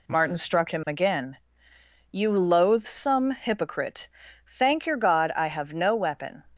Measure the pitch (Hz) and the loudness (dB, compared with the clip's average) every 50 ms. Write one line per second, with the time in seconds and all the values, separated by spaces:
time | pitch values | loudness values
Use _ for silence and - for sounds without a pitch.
0 | _ - - 160 160 160 180 165 - - - 170 165 - - 165 160 151 147 147 | _ -2 0 2 2 2 0 -4 -2 0 0 0 0 0 -4 -6 -4 -6 -2 0
1 | 180 196 180 143 123 131 135 - _ _ _ _ _ _ - - _ _ _ _ | 0 0 0 -2 -4 -8 -12 -16 _ _ _ _ _ _ -20 -20 _ _ _ _
2 | _ _ - 190 208 214 202 196 180 175 170 170 175 196 226 233 214 - - - | _ _ -4 -2 0 2 2 2 4 4 6 6 6 4 4 2 0 -4 -8 -4
3 | - 285 269 262 262 269 262 - - - 214 - 175 - - - 135 - _ - | 0 0 0 2 0 -2 -4 -4 -4 -4 -2 -2 -4 -6 -4 -6 -6 -6 _ -12
4 | - _ _ - - - - _ _ - - - 262 269 294 320 - 330 311 247 | -14 _ _ -20 -20 -20 -20 _ _ -20 -2 0 2 2 2 0 -2 -4 -2 0
5 | 214 190 165 160 160 160 - - 160 156 151 156 143 147 151 165 175 202 226 226 | 2 2 4 2 2 0 0 -2 -2 -2 -4 -6 -8 -6 -4 -2 0 0 0 0
6 | 190 156 147 _ 139 - - - - - - | -2 -4 -4 _ -10 -14 -14 -16 -20 -20 -20